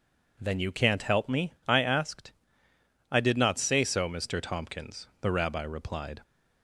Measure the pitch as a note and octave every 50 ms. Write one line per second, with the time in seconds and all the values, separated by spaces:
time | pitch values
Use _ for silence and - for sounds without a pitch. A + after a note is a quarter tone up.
0 | _ _ _ _ _ _ _ _ F#2+ G2+ G2 F#2 F2+ F#2+ - - B2 A2+ G#2 F#2
1 | - - G#2 G#2+ - - B2+ C#3+ F3 E3+ _ _ _ - A#2+ C3 B2+ B2+ C3 D3
2 | D#3 - - - _ - _ _ _ _ _ _ _ _ _ _ _ _ _ _
3 | _ _ C#3 A#2+ A#2+ B2+ A#2+ B2 B2 G#2+ F#2+ - - - C3+ C#3 C3 - - G2
4 | F2+ E2+ E2+ E2+ - - - F2 - - G2 - D#2+ - - F2 D#2 - - -
5 | - _ _ _ - G2+ F2+ F2+ E2 E2 D#2 D#2 D2+ D#2 D#2 D#2 - - - D#2+
6 | D2 C#2 D2+ D2 - _ _ _ _ _ _ _